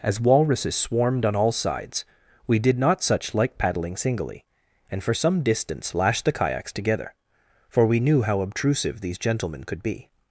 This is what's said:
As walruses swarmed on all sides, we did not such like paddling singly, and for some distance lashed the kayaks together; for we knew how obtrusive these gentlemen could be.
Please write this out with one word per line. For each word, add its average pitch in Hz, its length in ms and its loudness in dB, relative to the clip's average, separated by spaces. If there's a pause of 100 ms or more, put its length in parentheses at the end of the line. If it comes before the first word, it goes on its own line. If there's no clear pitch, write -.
As 107 160 -2
walruses 131 560 4
swarmed 120 500 0
on 104 100 2
all 107 160 2
sides, - 540 -6 (420)
we 113 120 2
did 123 180 2
not 143 260 2
such - 300 -2
like 110 240 0
paddling 90 400 -2
singly, 92 480 -4 (440)
and 95 140 -6
for 117 100 0
some 170 300 0
distance 110 520 -2
lashed 95 300 2
the 151 60 4
kayaks - 400 -4
together; 104 420 -4 (560)
for 120 160 6
we 117 140 2
knew 139 240 4
how 104 180 0
obtrusive 107 600 -2
these 90 160 -6
gentlemen 92 460 -2
could - 180 -8
be. - 280 -8 (220)